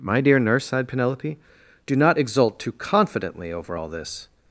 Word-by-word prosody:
"My 105 Hz, +6 st, 0 dB
dear 135 Hz, 0 st, +6 dB
nurse," 125 Hz, +3 st, +2 dB
sighed 130 Hz, -1 st, -2 dB
Penelope, 130 Hz, +4 st, -3 dB, 0.5 s
"do 140 Hz, -, -1 dB
not 155 Hz, +4 st, +5 dB
exult 115 Hz, -5 st, +1 dB
too 120 Hz, -, -6 dB
confidently 110 Hz, -, -1 dB
over 85 Hz, 0 st, -8 dB
all 80 Hz, -1 st, -8 dB
this. 80 Hz, -2 st, -9 dB
125 Hz, 175 wpm, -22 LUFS, 95-135 Hz, 0.5 s, dear